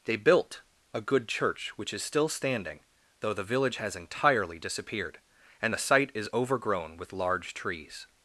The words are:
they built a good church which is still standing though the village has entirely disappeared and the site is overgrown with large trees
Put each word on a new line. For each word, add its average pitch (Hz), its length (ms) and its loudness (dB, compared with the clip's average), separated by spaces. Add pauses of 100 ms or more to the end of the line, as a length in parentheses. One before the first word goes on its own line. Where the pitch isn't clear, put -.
they 113 100 0
built 143 460 4 (320)
a 117 80 -2
good 123 260 2
church - 480 -2
which 104 180 -8
is 101 100 -6
still 151 240 0
standing 107 540 -4 (380)
though 107 140 -2
the 101 100 -4
village 123 340 0
has 107 180 -4
entirely 90 640 2
disappeared 95 600 -6 (420)
and 110 120 0
the 98 60 -2
site 139 360 4
is 104 200 -4
overgrown 110 600 0
with 87 160 -10
large 92 420 -2
trees - 520 -8 (200)